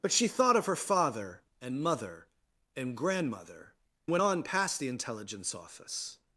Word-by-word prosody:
But 195 - 0
she 235 - +7
thought 245 +2 +5
of 225 - +4
her 190 - +1
father 135 - 0 0.2
and 125 +3 -5
mother 150 - -2 0.5
and 125 -2 -5
grandmother, 155 - -3 0.4
went 175 +3 +4
on 195 -4 +3
past 190 0 +1
the 140 - -3
intelligence 105 -6 -5
office. - - -8
150 Hz, 150 wpm, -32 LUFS, -, 0.5 s, she